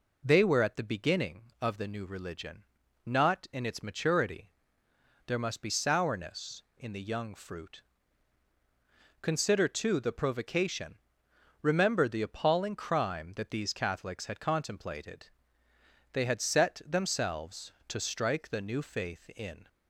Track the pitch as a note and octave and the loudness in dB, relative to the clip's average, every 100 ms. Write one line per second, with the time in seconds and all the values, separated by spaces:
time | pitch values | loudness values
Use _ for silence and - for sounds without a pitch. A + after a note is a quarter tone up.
0 | _ _ C3 D#3+ G#3 C3 G#2+ - G#2+ G#2+ | _ _ 6 6 8 4 4 0 -4 0
1 | D3 F3+ G2+ F2+ A2+ _ A#2 G#2 G#2 G#2 | 2 2 0 -6 -20 _ -4 -2 -6 -6
2 | F#2+ F#2+ F2+ E2 D#2+ F#2+ _ _ _ _ | -8 -6 -8 -8 -10 -14 _ _ _ _
3 | A#2 C3 D#3 F#3+ - C3+ A#2+ - G#2 - | -2 4 4 2 -6 -6 -6 -6 -10 -2
4 | D#3 F3 G#2+ F2 - _ _ _ _ _ | 2 4 2 -4 -16 _ _ _ _ _
5 | _ _ - A#2+ A#2 - A2 - C#3+ D#3+ | _ _ -4 -2 -2 -4 -4 0 2 4
6 | F3 G#2 E2 - - - _ _ A#2+ G2 | 2 -2 -6 -12 -14 -14 _ _ -8 -8
7 | G2 A2+ A2+ F#2+ - E2+ D#2+ - _ _ | -4 -4 -6 -12 -12 -12 -12 -18 _ _
8 | _ _ _ _ _ _ _ _ _ _ | _ _ _ _ _ _ _ _ _ _
9 | _ _ - D#3+ - G3+ E3+ - A3+ E3+ | _ _ -2 0 4 4 4 2 2 2
10 | A#2+ - C#3 B2 - E3+ F#3 - D2+ - | 0 0 -2 -2 -2 0 0 -4 -10 -14
11 | _ _ _ _ _ _ D3 D#3+ G3+ A3 | _ _ _ _ _ _ 2 4 4 4
12 | B2+ A2 G#2+ - D#3 E3+ G3+ G3+ - D#3+ | 2 2 -2 2 4 4 0 -6 -2 0
13 | G#2+ E2+ D#2+ G2+ G#2+ A2+ G#2 - G#2+ F#2+ | 0 -4 -8 -8 -4 -4 -4 -2 -2 -2
14 | F#2+ F2+ - G#2 - D#3+ - G#2 - D2+ | -6 -8 -8 -6 -2 -2 -4 -10 -8 -8
15 | F2+ F#2 - _ _ _ _ _ _ _ | -10 -16 -20 _ _ _ _ _ _ _
16 | _ C#3 B2 A#2 - D3+ F3 - D3+ F3 | _ -2 0 0 4 6 4 2 -2 -2
17 | F#3+ - G#2+ D#2+ D#2+ - - _ - A2 | 0 -2 -2 -2 -8 -12 -16 _ -8 -6
18 | - - A2+ D#3 - A2 G2 B2+ D3 A#2 | -6 0 0 0 -4 -6 -4 -6 -4 -6
19 | F2+ E2+ - - G2+ D#2+ G#2 _ | -6 -8 -16 -12 -10 -10 -18 _